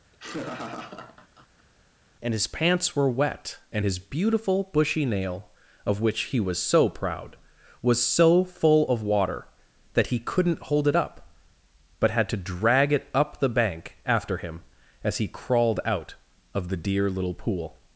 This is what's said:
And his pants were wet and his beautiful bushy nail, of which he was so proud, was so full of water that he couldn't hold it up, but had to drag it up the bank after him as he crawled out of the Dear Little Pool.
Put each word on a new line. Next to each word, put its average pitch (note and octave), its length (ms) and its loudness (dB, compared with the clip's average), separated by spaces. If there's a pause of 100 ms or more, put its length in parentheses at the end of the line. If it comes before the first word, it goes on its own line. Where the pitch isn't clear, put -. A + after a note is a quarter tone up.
(2250)
And A#2+ 120 -2
his G#2+ 140 -2
pants F3 480 -2
were C#3 140 2
wet B2+ 500 -4 (120)
and G#2 140 -2
his F#2+ 160 0
beautiful F#3+ 680 -2
bushy D3+ 400 0
nail, F#2+ 460 -4 (340)
of G#2 160 0
which A2 220 0
he B2+ 180 0
was F#2 200 -2
so D3 280 4
proud, F2+ 480 -6 (440)
was A#2+ 220 2
so E3+ 400 4
full D#3 460 2
of A#2 140 0
water G2+ 440 0 (460)
that A2+ 140 2
he B2 120 -2
couldn't E3+ 440 -2
hold D3 240 0
it C#3+ 80 2
up, - 400 -4 (640)
but A2 120 4
had A2 200 0
to A2 60 0
drag A2 540 2
it D3 220 0
up - 260 -2
the C3+ 100 2
bank A2 560 -2
after G#2+ 340 0
him E2 240 -8 (400)
as G#2+ 160 -2
he G#2+ 80 0
crawled A#2+ 580 0
out F#2 300 -4 (380)
of F2+ 160 -2
the F#2 80 0
Dear G2 320 0
Little F#2 260 -2
Pool. E2+ 420 -4 (180)